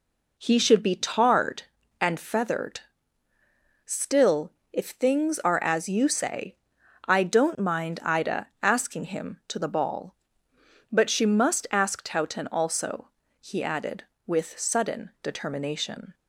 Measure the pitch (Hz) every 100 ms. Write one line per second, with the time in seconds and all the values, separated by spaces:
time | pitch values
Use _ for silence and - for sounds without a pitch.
0 | _ _ _ _ - 233 - 220 196 180
1 | - - 247 196 - - - _ _ _
2 | 175 165 - 214 226 - - - - _
3 | _ _ _ _ _ _ _ _ - -
4 | - 277 233 151 165 _ _ - - -
5 | 254 277 311 302 180 175 - 165 170 196
6 | 285 - - - - _ _ _ _ _
7 | - 190 180 220 302 320 190 165 165 165
8 | - 160 160 - - _ 196 247 - 165
9 | 170 196 - 180 - - 160 156 143 -
10 | 190 _ _ _ _ _ _ _ _ 220
11 | 220 - 214 208 269 - - 202 196 -
12 | - 165 156 - - 165 160 - - -
13 | - _ _ _ - 196 156 151 - -
14 | - _ - 165 160 - - 233 220 -
15 | - _ 151 - 160 139 143 151 - -
16 | - -